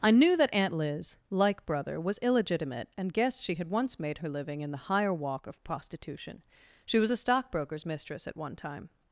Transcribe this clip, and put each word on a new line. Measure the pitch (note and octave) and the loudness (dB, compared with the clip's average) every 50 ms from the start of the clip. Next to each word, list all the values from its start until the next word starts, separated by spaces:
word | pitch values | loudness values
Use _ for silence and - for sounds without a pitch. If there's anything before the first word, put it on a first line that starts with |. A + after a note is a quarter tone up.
| - | 6
I | G#3+ | 8
knew | A3 A#3+ D4 F4 F4+ | 8 8 8 8 8
that | E4 D4 - - | 6 4 4 4
Aunt | G3+ F#3+ F#3+ | 2 2 2
Liz, | - D#3+ D#3 D3 D3 D#3 F3 - - _ _ _ | 0 0 0 0 -2 -4 -6 -10 -12 _ _ _
like | G3 F#3 G3 G3+ G3 - _ | 2 4 4 4 2 0 _
brother, | - D#3 C#3+ - - C#3+ D#3+ | -2 -2 -2 -2 -4 -4 -2
was | E3 F#3 G#3 - | -2 -2 -2 0
illegitimate | - B3 B3+ A#3+ G3 - F3+ D#3 D#3 C#3 B2 A#2+ - _ _ | 2 2 4 4 2 2 0 -2 -2 -4 -6 -8 -8 _ _
and | - F#3 F#3+ | -6 -6 -2
guessed | - G#3+ A#3 C4 B3 - | 0 2 0 0 0 -4
she | - - F3 | -4 -4 -4
had | D3+ F3 E3 | -4 -4 -2
once | F#3+ A3+ C4 B3+ - - | -2 -2 -2 -2 -4 -4
made | D#3+ D3+ D3 - | -4 -4 -4 -4
her | D#3+ D#3 | -6 -4
living | C#3 C#3+ C#3 C#3+ D3 D3 | -4 -4 -6 -6 -6 -6
in | D3 D3 | -4 -6
the | D3 C#3 | -6 -8
higher | - - F#3+ G3+ G#3 G3+ F#3 | -2 0 0 2 2 2 0
walk | D#3+ D3 C#3 C3+ C3 - | -2 -2 -4 -4 -6 -8
of | A2 - _ _ | -14 -16 _ _
prostitution | - E3 C3+ - - - - - - B2+ C#3 - - - - _ _ _ _ - - _ _ _ - | -8 -8 -8 -8 -12 -14 -12 -10 -12 -12 -12 -12 -14 -16 -16 _ _ _ _ -20 -20 _ _ _ 2
she | - A3+ | 4 4
was | G#3+ A3 | 4 4
a | B3 A#3 | 2 0
stockbroker's | - - B3 C4 C4 - - E3 C#3+ D3 D#3 D3+ - | 2 2 2 2 2 -2 -4 -4 -4 -4 -6 -8 -6
mistress | E3+ D#3 D3 - - D3+ C#3+ - | -6 -6 -6 -6 -10 -10 -8 -8
at | - - | -10 -8
one | - D#3 C#3 - | -8 -10 -10 -10
time | - - D3+ C#3+ - - - _ _ _ _ | -10 -10 -10 -10 -10 -12 -16 _ _ _ _